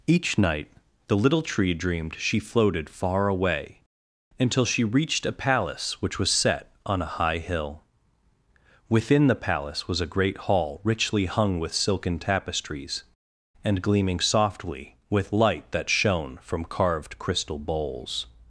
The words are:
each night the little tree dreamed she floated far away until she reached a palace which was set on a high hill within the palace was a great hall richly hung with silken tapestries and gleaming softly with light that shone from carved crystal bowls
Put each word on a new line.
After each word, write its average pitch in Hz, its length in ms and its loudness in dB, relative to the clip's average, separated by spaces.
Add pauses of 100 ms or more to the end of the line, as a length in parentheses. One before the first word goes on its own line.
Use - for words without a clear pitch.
each 175 300 2
night 80 340 0 (360)
the 107 100 2
little 139 260 4
tree 92 320 0
dreamed 82 420 -4
she - 220 -2
floated 95 500 2
far 95 380 0
away 90 540 -2 (580)
until 127 260 2
she - 180 0
reached 131 440 0
a - 40 -2
palace 127 720 -2
which - 160 -4
was 95 140 0
set - 420 0 (120)
on 92 180 -2
a 78 140 -8
high 82 200 0
hill 80 460 -6 (1040)
within 143 380 6
the 117 80 6
palace 73 520 -4
was 90 140 -2
a 82 60 -2
great 95 300 0 (120)
hall 82 340 0
richly 107 420 0
hung 95 340 0
with 80 160 -4
silken 92 420 0
tapestries - 840 -4 (600)
and 101 200 0
gleaming 98 360 2
softly 90 800 -2 (140)
with 101 220 0
light 104 380 2
that 80 180 -2
shone 80 520 0
from 82 240 -4
carved 82 540 -2
crystal - 400 -4
bowls 73 680 -6 (240)